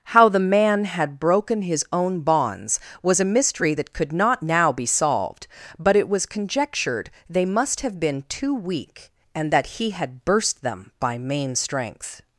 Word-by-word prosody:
How 230 -1 +9
the 200 -3 +2
man 205 +2 +3
had 155 -7 -3
broken 205 - +2
his 165 -5 -1
own 180 0 -1
bonds 115 -10 +1 0.2
was 185 +1 +3
a 190 - +2
mystery 200 - +2
that 150 -2 -6
could 160 -3 -4
not 220 +7 +2
now 165 +1 +3
be 125 -3 -7
solved, - - 0 0.3
but 195 +5 +3
it 200 -1 +3
was 200 -3 +1
conjectured 245 +8 -3 0.2
they 185 +1 +1
must 230 +11 0
have 225 -10 -5
been 145 -4 -2
too 275 - -4
weak, 185 -9 -7 0.2
and 155 -1 -3
that - - +4
he 225 -2 -2
had 130 -9 -8
burst 205 -3 +2
them 105 -7 -7
by 120 -2 -2
main 135 0 -4
strength. - - -4
180 Hz, 175 wpm, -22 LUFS, 150-205 Hz, 0.3 s, How